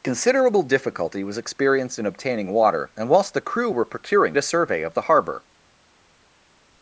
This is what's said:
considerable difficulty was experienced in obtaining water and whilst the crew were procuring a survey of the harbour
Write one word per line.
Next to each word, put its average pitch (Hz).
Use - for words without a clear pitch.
considerable 220
difficulty 104
was 101
experienced 135
in 107
obtaining 101
water 95
and 110
whilst 180
the 139
crew 240
were 120
procuring 139
a 143
survey 139
of 80
the 110
harbour 87